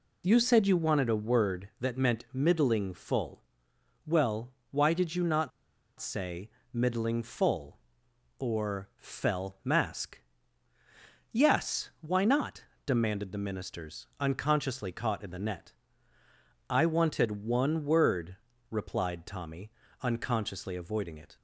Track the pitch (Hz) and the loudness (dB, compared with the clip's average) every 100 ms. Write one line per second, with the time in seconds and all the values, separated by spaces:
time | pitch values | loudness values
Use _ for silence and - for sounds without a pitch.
0 | _ _ 180 233 - 226 196 180 160 151 | _ _ 4 4 6 6 6 4 4 2
1 | 120 110 107 120 101 92 98 _ 123 123 | 4 0 2 2 2 -2 -8 _ -6 0
2 | 131 113 - 131 151 165 135 110 98 90 | 0 0 -4 0 2 4 2 2 0 -8
3 | - 120 78 - _ _ _ _ _ _ | -2 -2 -2 -10 _ _ _ _ _ _
4 | 151 160 120 107 123 _ _ 139 151 170 | 0 2 2 0 -8 _ _ 2 2 2
5 | 175 170 175 156 143 _ _ _ _ - | 0 0 0 0 -2 _ _ _ _ -14
6 | - 107 92 87 107 _ _ 117 123 117 | -8 -6 -4 -6 -10 _ _ 0 0 2
7 | 113 117 113 - 185 87 73 - _ _ | 0 -2 -4 0 2 2 -6 -20 _ _
8 | _ _ _ _ 127 110 107 98 98 _ | _ _ _ _ -2 0 0 -4 -6 _
9 | - - 123 92 95 - 123 156 92 - | -18 -2 -2 -2 -6 -6 -2 0 0 -6
10 | - - _ _ _ _ _ _ _ - | -12 -14 _ _ _ _ _ _ _ -20
11 | - _ _ 220 294 180 - - - _ | -20 _ _ 4 4 4 0 -8 -10 _
12 | 151 185 202 294 98 - - _ - 123 | -2 2 2 2 0 -8 -20 _ -2 0
13 | 110 104 98 101 101 95 - - 80 - | 0 -2 -4 -4 -4 -6 -8 -10 -12 -14
14 | - _ 139 131 147 151 131 123 95 - | -20 _ -2 -2 0 0 -2 -6 -8 -4
15 | 113 101 98 90 104 92 - _ _ _ | -4 -4 -6 -4 -4 -4 -10 _ _ _
16 | _ _ _ _ _ _ _ 127 165 160 | _ _ _ _ _ _ _ 0 2 2
17 | 165 - 117 104 107 123 139 160 143 160 | 0 2 -2 -2 -2 0 2 0 2 4
18 | 143 92 82 92 _ _ _ 110 - 110 | 4 2 -6 -14 _ _ _ -6 -4 -2
19 | 92 85 - 101 82 80 101 _ _ _ | -2 -4 -8 -8 -8 -10 -14 _ _ _
20 | 127 117 - 117 104 95 - 90 85 107 | -2 -2 0 -2 -2 -8 -6 -6 -4 -4
21 | 85 78 - - | -4 -8 -16 -20